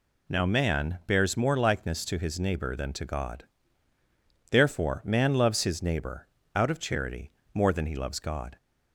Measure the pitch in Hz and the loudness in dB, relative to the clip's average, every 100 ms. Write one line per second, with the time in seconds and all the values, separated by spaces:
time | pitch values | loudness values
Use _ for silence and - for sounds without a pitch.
0 | _ _ _ 92 90 117 135 71 76 87 | _ _ _ 0 2 2 2 0 0 -4
1 | - 98 95 - 123 135 117 107 - 80 | 0 2 4 2 0 2 2 2 -2 -4
2 | - 90 82 82 95 85 67 65 69 69 | -4 -4 -4 -2 -2 -2 -4 -4 -6 -6
3 | 64 71 64 58 - _ _ _ _ _ | -6 -4 -6 -10 -18 _ _ _ _ _
4 | _ _ _ _ _ 117 143 - 78 67 | _ _ _ _ _ 4 4 2 -2 -2
5 | - 110 135 135 117 110 101 80 87 80 | 0 2 2 4 2 2 -2 -2 -2 -2
6 | 65 64 - _ _ 101 123 160 - 127 | -4 -10 -16 _ _ -2 0 -2 -4 -4
7 | 65 62 - _ _ 104 101 82 78 71 | -4 -8 -14 _ _ 2 2 2 -2 -4
8 | 65 - - 78 60 - _ _ _ | -6 -6 -6 -8 -10 -16 _ _ _